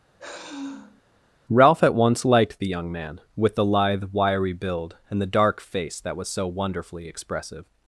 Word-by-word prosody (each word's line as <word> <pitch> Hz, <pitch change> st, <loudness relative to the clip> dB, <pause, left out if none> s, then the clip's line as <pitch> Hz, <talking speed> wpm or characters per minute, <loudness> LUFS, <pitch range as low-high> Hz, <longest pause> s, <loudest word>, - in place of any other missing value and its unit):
Ralph 130 Hz, +7 st, +7 dB
at -, -, +5 dB
once 115 Hz, +2 st, +2 dB
liked 115 Hz, -4 st, +4 dB
the 100 Hz, -, -5 dB
young 85 Hz, -2 st, -6 dB
man 85 Hz, +1 st, -10 dB, 0.2 s
with 110 Hz, 0 st, +1 dB
the 105 Hz, -, +1 dB
lithe, 100 Hz, -1 st, +1 dB
wiry 95 Hz, -2 st, 0 dB
build 85 Hz, -2 st, -7 dB, 0.2 s
and 100 Hz, -1 st, -2 dB
the 100 Hz, -, -3 dB
dark 105 Hz, +1 st, +2 dB
face -, -, -7 dB
that -, -, -8 dB
was -, -, -8 dB
so 95 Hz, -2 st, -4 dB
wonderfully 90 Hz, -2 st, -7 dB
expressive. 80 Hz, -, -10 dB
100 Hz, 160 wpm, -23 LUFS, 90-105 Hz, 0.2 s, Ralph